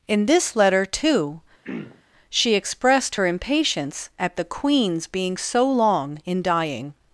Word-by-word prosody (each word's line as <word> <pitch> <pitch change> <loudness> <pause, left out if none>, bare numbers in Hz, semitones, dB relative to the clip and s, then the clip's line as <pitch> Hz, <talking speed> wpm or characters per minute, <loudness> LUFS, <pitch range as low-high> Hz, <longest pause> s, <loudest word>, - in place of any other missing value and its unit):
In 210 0 +1
this 330 +1 +3
letter, 195 -2 +4
too, 190 - -1 0.9
she 230 -4 +3
expressed 255 +7 +1
her 195 -3 +1
impatience 180 - -2
at 180 -1 -4
the 175 - -3
queen's 210 - -1
being 185 -1 -4
so 245 +7 +1
long 185 - 0
in 180 0 -3
dying. 150 -6 -2
190 Hz, 135 wpm, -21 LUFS, 165-245 Hz, 0.9 s, letter